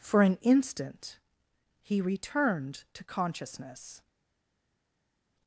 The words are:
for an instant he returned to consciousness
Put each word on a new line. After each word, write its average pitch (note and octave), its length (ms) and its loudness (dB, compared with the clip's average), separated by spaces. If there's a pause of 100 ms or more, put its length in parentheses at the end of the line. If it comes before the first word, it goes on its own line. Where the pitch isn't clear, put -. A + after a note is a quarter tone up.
for G3+ 220 4
an F#3 180 4
instant - 760 0 (640)
he G3+ 180 -2
returned F#3 840 -2 (100)
to - 80 -16
consciousness - 960 -8 (1500)